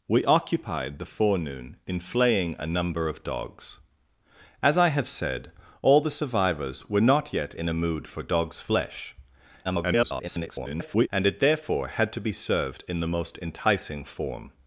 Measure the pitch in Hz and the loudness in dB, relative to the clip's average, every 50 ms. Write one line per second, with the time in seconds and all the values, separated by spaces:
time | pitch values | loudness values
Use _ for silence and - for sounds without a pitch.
0 | _ - 104 131 - 131 147 165 - - 180 - - 107 85 73 65 67 73 76 | _ 4 2 4 6 6 4 4 4 0 -4 -4 -2 -4 -4 -4 -4 -6 -6 -10
1 | 87 - - - 110 104 101 90 82 71 67 65 62 65 - _ _ - 90 90 | -12 -14 0 2 2 4 4 2 0 -4 -6 -8 -10 -14 -16 _ _ -4 -4 -4
2 | - - - 120 123 123 113 98 87 85 80 - - 82 85 90 87 87 80 82 | -4 -2 0 2 4 4 4 2 2 0 -4 -4 -4 -2 0 0 0 0 -2 -2
3 | 82 78 73 - _ 73 65 60 57 - - - - - - - _ _ _ _ | -2 -2 -4 -6 _ -6 -6 -6 -6 -8 -12 -14 -16 -16 -16 -18 _ _ _ _
4 | _ _ _ _ _ _ _ - - - _ _ - 143 151 175 175 165 143 147 | _ _ _ _ _ _ _ -20 -20 -20 _ _ 0 2 4 4 2 4 2 0
5 | - - - - - 71 65 62 64 - _ - - - - _ - 131 139 151 | -2 -2 -4 -2 -2 -2 -4 -4 -8 -12 _ -20 -20 -20 -18 _ 4 6 6 6
6 | 147 156 143 - 156 127 120 104 95 92 82 73 71 65 65 - - - 104 101 | 6 2 -2 -2 -2 0 2 2 2 2 2 0 -4 -6 -6 -8 -8 0 2 4
7 | 110 127 139 151 - - - 85 73 - - - 82 82 82 82 82 85 80 76 | 4 6 4 2 0 -2 -4 -4 -4 -4 -6 -4 -4 -2 0 0 0 0 -2 -2
8 | 71 - - 80 73 - 90 85 82 78 - - - - 110 95 - - - - | -6 -8 -10 -10 -4 0 0 0 0 0 -6 -10 -2 0 0 0 0 -2 -8 -14
9 | - - - - - _ _ _ _ - - - _ 92 92 87 85 92 87 117 | -14 -14 -16 -20 -20 _ _ _ _ -20 -20 -8 _ -2 -2 0 0 2 2 2
10 | 120 - 69 65 - 90 - 85 85 - - 67 64 60 73 80 - - - 107 | 2 2 -2 -6 -4 -4 -4 -4 -6 -6 -8 -8 -8 -6 -6 -6 -6 0 2 2
11 | 120 - - 98 95 98 - - 135 143 156 151 - - 85 71 65 - - - | 2 4 2 2 2 2 2 4 2 2 2 2 0 -2 -2 0 -2 -4 0 0
12 | 113 104 - 110 101 110 98 - - - 101 85 73 67 - - - - 90 85 | 0 0 -2 -4 -4 -2 0 0 2 2 2 2 0 -2 -4 -8 -8 -4 -2 -2
13 | 82 82 85 85 82 - - - 90 82 - - - 110 104 92 - - 76 73 | 0 0 0 -2 -2 -4 -8 -8 -8 -8 -8 0 2 2 2 4 0 -6 -8 -8
14 | 71 - - - 78 67 62 57 55 - _ _ _ | -8 -10 -6 -6 -4 -4 -4 -8 -12 -16 _ _ _